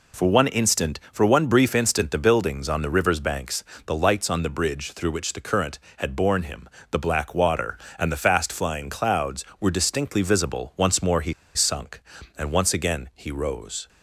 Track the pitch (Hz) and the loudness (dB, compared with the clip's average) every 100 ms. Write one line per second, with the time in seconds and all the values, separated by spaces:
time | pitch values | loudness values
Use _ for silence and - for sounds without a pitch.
0 | _ - 92 110 135 113 113 - 80 71 | _ 0 4 6 4 2 0 2 0 -4
1 | - - 104 139 147 120 131 120 113 - | -12 2 6 6 6 4 4 2 0 0
2 | 78 78 113 117 92 69 69 76 76 87 | -2 2 4 4 2 -4 -4 -2 0 2
3 | 92 80 73 71 64 - - - - 78 | 2 0 -2 -6 -6 -10 -10 -18 -6 2
4 | 92 104 - 85 80 71 82 71 - - | 2 2 0 -2 -2 -2 -2 -2 -10 -4
5 | 85 80 - 101 - 107 76 - - - | -4 -2 -6 -10 -2 -2 -2 -8 -20 -8
6 | 69 67 95 95 78 53 - - - 80 | -6 0 0 0 -2 -12 -18 -20 -6 -4
7 | 85 78 - 87 87 80 58 - - - | 0 -2 -2 2 2 2 -4 -10 -18 -4
8 | 85 78 101 87 - - 87 78 69 - | -4 0 2 2 0 -4 -4 -4 -8 -4
9 | 113 107 71 69 - - 101 90 - 139 | 0 0 -2 -6 -14 -4 -2 0 -2 -2
10 | 143 104 90 101 87 62 64 - 95 92 | -2 -2 2 2 2 -4 -8 0 2 2
11 | 90 85 78 78 _ - - 73 - - | 2 0 0 -8 _ -2 -2 -2 -10 -18
12 | - - - - 76 82 92 87 85 78 | -20 -20 -18 -8 -2 0 2 0 -2 -2
13 | 64 - 76 69 73 62 53 - - _ | -6 -12 -10 -4 -4 -6 -10 -12 -12 _